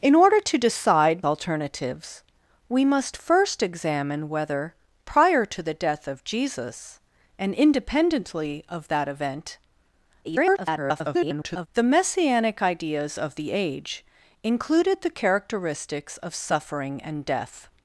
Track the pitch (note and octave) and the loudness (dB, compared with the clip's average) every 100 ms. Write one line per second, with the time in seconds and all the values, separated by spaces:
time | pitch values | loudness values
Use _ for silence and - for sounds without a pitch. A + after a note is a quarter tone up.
0 | C#4+ D#4 F#4+ G#4+ - C#4+ A#3 - A3+ E3 | 6 8 8 6 2 2 2 2 2 6
1 | D3+ E3+ D3 D3+ - D#3 C#3+ - B2+ C#3+ | 4 4 0 -2 -2 -4 -4 -6 -8 -8
2 | - - _ _ _ _ _ B3 C#4 C#4 | -14 -20 _ _ _ _ _ 2 4 2
3 | B3+ - - F4 G4 - F#3+ E3+ D#3+ D3 | -2 -12 2 4 4 0 -4 -2 -2 -2
4 | C#3+ D3 D3+ D3+ D3+ C#3+ D#3 _ _ _ | -2 -4 -4 -4 -2 -4 -6 _ _ _
5 | - D4 F4 D#4 G#3 - E3 D#3 E3+ D3+ | 0 4 4 4 0 -6 -6 -2 -2 -2
6 | - C3+ - A3+ C4+ - A#2+ - - - | -6 -10 -6 -4 -4 -6 -10 -12 -20 -20
7 | _ _ _ - G3 G3 D4+ C#4+ - C4+ | _ _ _ -6 -4 4 4 4 0 0
8 | E4+ D4+ F3+ E3 D3+ D3 - E3+ D3+ D3 | 2 0 -4 -6 -6 -8 -10 -12 -4 -2
9 | C#3 C#3+ C#3+ C#3 - - _ _ _ _ | -2 -4 -6 -6 -12 -18 _ _ _ _
10 | _ _ - - F4+ G4 - D#4 C#4 - | _ _ -6 0 2 2 0 -2 -2 -2
11 | D#3 A3 E3 D3 - F3 E3+ - A#3+ D#4 | -2 -2 -2 -4 -6 -8 -4 0 4 4
12 | F#4 - D#4 A#3+ A3+ G#3 F#3+ F3 D#3+ D3+ | 2 0 2 2 0 0 -2 0 -4 -4
13 | D3 - D3+ - D3+ F#3 F3+ C3+ - - | -4 -4 -6 -6 -4 -2 -2 -6 -10 -14
14 | _ _ _ _ A3 A#3 - D#4+ F#4 F#4+ | _ _ _ _ -2 -2 2 2 2 0
15 | E4+ - G3 G3 - G#3 E3+ D3 - D3 | -4 -2 0 0 -2 -4 -4 -6 -8 -10
16 | - - E3+ - - D#3 - D3 C3+ C#3 | -10 -14 -12 -12 -2 -2 -2 -6 -6 -8
17 | - D3+ C#3 B2+ G#2+ - - _ | -8 -8 -4 -4 -4 -16 -20 _